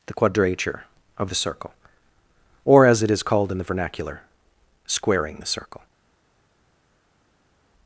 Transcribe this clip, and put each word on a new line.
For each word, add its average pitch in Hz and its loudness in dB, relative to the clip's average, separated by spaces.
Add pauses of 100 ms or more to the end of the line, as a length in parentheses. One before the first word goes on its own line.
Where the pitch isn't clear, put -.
The - -12
Quadrature 95 0 (320)
of 95 -6
the 90 -8
Circle - -8 (920)
or, 139 8
as 117 6
it 110 0
is 104 0
called 104 0
in 92 -6
the 90 -6
vernacular," 85 -6 (640)
Squaring 82 -2
the - -18
Circle." - -10 (2000)